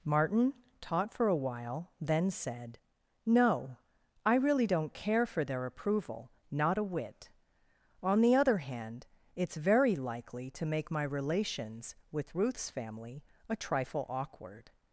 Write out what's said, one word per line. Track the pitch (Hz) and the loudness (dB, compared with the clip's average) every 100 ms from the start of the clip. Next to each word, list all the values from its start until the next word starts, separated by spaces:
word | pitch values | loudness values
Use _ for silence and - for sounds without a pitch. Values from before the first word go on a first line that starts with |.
Martin | 151 151 156 214 254 - _ _ | 2 2 4 4 2 0 _ _
taught | - 170 208 | -2 -2 -2
for | - 226 | 0 2
a | |
while, | 165 131 120 120 135 175 _ | 2 0 -4 -6 -6 -8 _
then | 147 156 185 | 0 2 2
said: | - - 120 120 - _ _ _ _ | -2 -8 -8 -12 -14 _ _ _ _
"No, | 220 233 240 139 135 123 _ _ _ _ | 2 6 6 2 -4 -14 _ _ _ _
I | 214 | 2
really | 254 277 285 220 | 4 4 2 4
don't | 170 156 | 2 0
care | - 208 220 | -4 0 0
for | 240 - | 0 -2
their | 139 131 | -2 -4
approval, | 127 - 202 208 - 117 120 _ _ | -6 -4 -2 0 -2 -12 -14 _ _
not | 143 151 196 | 0 0 0
a | |
whit. | 202 170 107 - - _ _ _ _ _ _ _ | -2 -4 -6 -12 -20 _ _ _ _ _ _ _
On | 185 202 | 2 4
the | 233 | 6
other | 254 277 202 | 6 6 2
hand, | 135 120 110 117 - _ _ | -2 -8 -8 -12 -16 _ _
it's | - 180 160 | -6 -4 -2
very | 156 233 269 | 2 4 4
likely | 160 127 117 - 123 131 | 2 -2 -6 -8 -10 -10
to | - | -6
make | 156 156 - | -2 -2 -2
my | 156 | -4
relations | 143 143 139 175 208 - 110 113 - - _ | -2 -2 -2 -2 -2 -6 -8 -10 -14 -18 _
with | 151 139 | -6 -4
Ruth's | 170 233 254 - | -2 -2 -2 -8
family | - 110 110 117 139 - _ - | -8 -10 -10 -12 -14 -18 _ -8
a | |
trifle | 220 - 139 127 156 - | -8 -2 -2 0 -4 -4
awkward. | 131 139 - 92 107 - _ _ | -6 -6 -10 -16 -16 -20 _ _